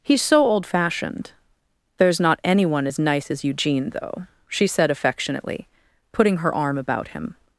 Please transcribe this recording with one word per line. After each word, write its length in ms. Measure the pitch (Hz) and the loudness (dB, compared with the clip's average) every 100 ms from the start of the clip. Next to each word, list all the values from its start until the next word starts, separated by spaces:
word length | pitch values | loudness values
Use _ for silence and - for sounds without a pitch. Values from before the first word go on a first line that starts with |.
He's 200 | - 285 | 2 0
so 220 | - 302 | 4 4
old 220 | 262 214 | 4 2
fashioned. 640 | 175 180 170 - - - - _ _ _ _ _ _ _ | 0 -2 -2 -4 -8 -10 -14 _ _ _ _ _ _ _
There's 220 | 185 165 | 2 4
not 200 | 165 - | 2 2
anyone 440 | 180 190 180 147 135 | 2 2 2 0 -2
as 120 | 139 | -2
nice 320 | 151 143 - | 0 0 -2
as 140 | 135 | -4
Eugene, 460 | 139 139 151 135 135 | -4 -2 0 0 -2
though," 360 | - - - 185 _ _ | -8 -10 -12 -14 _ _
she 180 | - 202 | -2 0
said 240 | - 156 | 2 0
affectionately, 800 | 143 135 - - 139 - - - _ _ _ _ | 2 -2 -2 -6 -6 -6 -10 -12 _ _ _ _
putting 260 | - 208 180 | 2 2 2
her 160 | 165 | 0
arm 240 | - 143 139 | 0 0 -2
about 320 | 135 117 - | -2 -4 -4
him. 260 | 76 78 - _ | -10 -10 -12 _